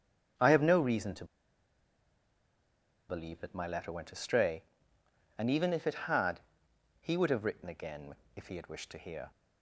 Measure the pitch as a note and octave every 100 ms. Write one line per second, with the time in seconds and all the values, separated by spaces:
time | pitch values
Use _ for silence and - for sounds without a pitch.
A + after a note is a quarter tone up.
0 | _ _ _ _ B2+ D3+ D#3 F3+ C3 A2+
1 | G2+ F2 F2 _ _ _ _ _ _ _
2 | _ _ _ _ _ _ _ _ _ _
3 | - F2 E2 E2 F2+ F#2 F2 E2+ E2 E2
4 | D#2+ - - B2 F#2 E2 _ _ _ _
5 | _ _ _ - A2+ D3+ F3+ E3 D#3 -
6 | - D3 F#2 E2 _ _ _ _ _ _
7 | - E3+ E3 A#2+ G#2 - F2 D#2+ D#2+ D2
8 | C#2+ C#2+ _ - - F2+ - D#2 - -
9 | - D#2 C2+ _ _ _